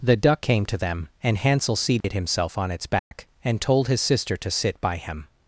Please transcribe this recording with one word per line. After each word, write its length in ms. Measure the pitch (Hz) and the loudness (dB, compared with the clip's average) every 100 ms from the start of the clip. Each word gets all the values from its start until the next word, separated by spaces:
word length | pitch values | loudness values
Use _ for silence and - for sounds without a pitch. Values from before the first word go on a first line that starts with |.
The 140 | 123 117 | 4 4
duck 260 | 143 151 | 4 2
came 240 | - 113 98 | 2 0 0
to 100 | 85 | -2
them, 320 | 90 85 80 _ | -2 -4 -6 _
and 120 | 120 104 | 0 2
Hansel 380 | 135 143 - | 2 2 0
seated 380 | 110 - 120 98 | -2 0 0 0
himself 440 | 104 90 - 85 - | -4 -2 -2 -2 -2
on 140 | 92 | -4
its 160 | 87 - | -4 -2
back, 400 | 98 _ - - _ | -2 _ -20 -20 _
and 180 | 127 113 | -4 -2
told 280 | - 131 127 | 2 2 2
his 120 | 123 | 0
sister 360 | - 131 - 92 | 2 0 0 -4
to 140 | - | -4
sit 300 | - 104 - | -2 -2 -2
by 160 | 95 85 | -4 -4
him. 300 | - 78 - _ | -8 -10 -12 _